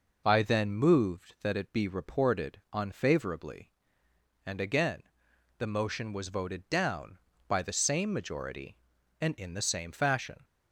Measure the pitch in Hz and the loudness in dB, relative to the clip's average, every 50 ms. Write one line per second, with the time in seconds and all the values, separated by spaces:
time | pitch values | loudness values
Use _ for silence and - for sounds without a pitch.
0 | _ _ _ _ _ 107 107 110 107 - 117 110 107 101 101 104 131 170 175 143 | _ _ _ _ _ 4 6 6 6 4 2 2 2 0 0 2 6 6 6 6
1 | 110 95 87 85 - - - _ - 104 101 104 92 _ - 117 104 95 92 92 | 6 2 -2 -6 -12 -20 -20 _ -4 -2 -2 -2 -4 _ 0 0 0 0 -2 -6
2 | - - - - 135 127 113 90 76 69 - - _ _ - 107 104 98 - - | -8 -4 0 2 2 2 2 0 -4 -6 -8 -14 _ _ -6 -4 -4 -4 -4 0
3 | - 131 160 160 - 95 82 78 - 76 55 50 - _ _ _ _ _ _ _ | 4 4 4 4 2 -2 -6 -6 -8 -12 -12 -12 -16 _ _ _ _ _ _ _
4 | _ _ _ _ _ _ _ _ _ 98 98 92 98 104 120 139 170 143 90 - | _ _ _ _ _ _ _ _ _ -10 -4 -4 -4 0 2 2 2 0 -2 -6
5 | - _ _ _ _ _ _ _ _ _ _ _ 117 107 104 107 110 107 - - | -14 _ _ _ _ _ _ _ _ _ _ _ -4 -2 0 0 0 0 -2 -6
6 | 117 110 101 98 95 92 92 101 92 92 95 85 - _ 156 175 190 151 95 78 | -6 -4 -4 -6 -6 -4 -4 -4 -4 -4 -6 -10 -4 _ 0 0 0 0 -2 -4
7 | 62 52 95 _ _ _ _ _ _ _ 101 92 90 98 95 - - - 143 165 | -10 -14 -18 _ _ _ _ _ _ _ 0 0 0 0 -2 0 2 2 2 0
8 | 196 214 196 127 - - 80 71 65 67 64 65 69 - - _ _ _ _ _ | 0 -2 -2 -4 -4 -4 -6 -6 -6 -6 -8 -10 -12 -14 -16 _ _ _ _ _
9 | _ _ _ _ 160 160 156 - 95 87 85 101 - - - 90 82 85 - - | _ _ _ _ -2 -2 -2 -4 -8 -8 -6 -4 -2 -2 -2 -4 -6 -8 -2 0
10 | 143 143 135 - - - - - - _ _ _ _ _ | 2 2 2 0 -2 -10 -14 -18 -20 _ _ _ _ _